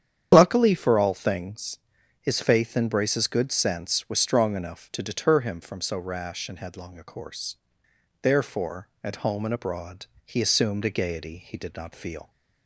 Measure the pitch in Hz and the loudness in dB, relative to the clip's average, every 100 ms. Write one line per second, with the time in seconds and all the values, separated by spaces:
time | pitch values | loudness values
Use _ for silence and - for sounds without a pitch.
0 | _ _ _ 160 180 240 233 180 - 110 | _ _ _ 8 10 6 4 4 4 4
1 | 101 92 117 92 90 107 - - _ _ | 4 0 -2 -2 -6 -10 -12 -12 _ _
2 | _ _ - 120 - 113 117 123 113 107 | _ _ -4 0 4 2 2 -2 0 0
3 | 107 117 110 120 131 - 107 87 90 - | 0 -2 0 0 0 0 0 -2 -2 -2
4 | - 110 - 127 110 101 85 85 - - | 0 0 4 4 2 0 -6 -10 -12 -8
5 | 104 - - 156 117 85 - 95 - 98 | -6 -2 2 2 0 -8 -12 -6 -4 -4
6 | 90 90 87 85 - 90 92 92 90 85 | -6 -6 -6 -8 -10 -10 -12 -10 -14 -16
7 | - - 73 - - - _ _ _ _ | -16 -14 -12 -8 -8 -10 _ _ _ _
8 | _ _ 127 139 - 107 82 90 - _ | _ _ 2 2 0 -6 -6 -8 -14 _
9 | 107 - 110 104 110 117 92 87 87 95 | -10 -4 -4 -2 -4 -4 -4 -6 -10 -16
10 | - _ _ 123 107 - 113 101 107 95 | -20 _ _ -2 0 2 2 0 -2 -2
11 | 87 82 78 85 - 90 87 87 82 - | -4 -4 -10 -14 -14 -12 -10 -10 -14 -12
12 | 90 80 - _ _ _ | -10 -10 -16 _ _ _